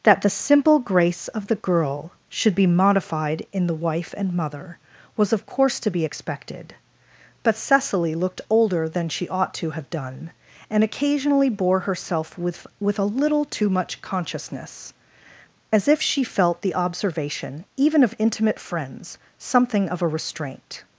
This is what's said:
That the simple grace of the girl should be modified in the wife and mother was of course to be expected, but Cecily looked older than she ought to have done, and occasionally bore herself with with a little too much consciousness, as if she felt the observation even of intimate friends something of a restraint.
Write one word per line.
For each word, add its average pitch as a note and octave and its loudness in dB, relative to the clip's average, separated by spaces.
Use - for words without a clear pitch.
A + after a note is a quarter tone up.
That G#3 6
the G3+ 2
simple D4 4
grace F3+ 2
of G3+ -6
the A3 2
girl D#3 -2
should - 0
be F#3+ 4
modified F3 2
in F3+ 0
the E3+ -2
wife E3 -4
and F#3 -2
mother D#3+ -6
was G#3 2
of G#3 0
course - 0
to G3+ -2
be E3 0
expected, - -8
but G#3+ 2
Cecily F#3 2
looked F3 -2
older F#3+ 2
than E3 -2
she - -6
ought F#3 -2
to D#3+ -4
have D3 -10
done, C3+ -8
and G#3+ 4
occasionally C#4 2
bore F#3 2
herself F3+ -4
with F3 -4
with G3+ 0
a G3+ 2
little D4 0
too G#3 -2
much F#3 -2
consciousness, - -8
as G#3+ 2
if D4+ 6
she - -2
felt F3 0
the G3 -2
observation D#3+ -4
even D4 4
of G#3+ 2
intimate G#3+ 0
friends - -8
something A#3+ 2
of E3+ -4
a F3 2
restraint. - -8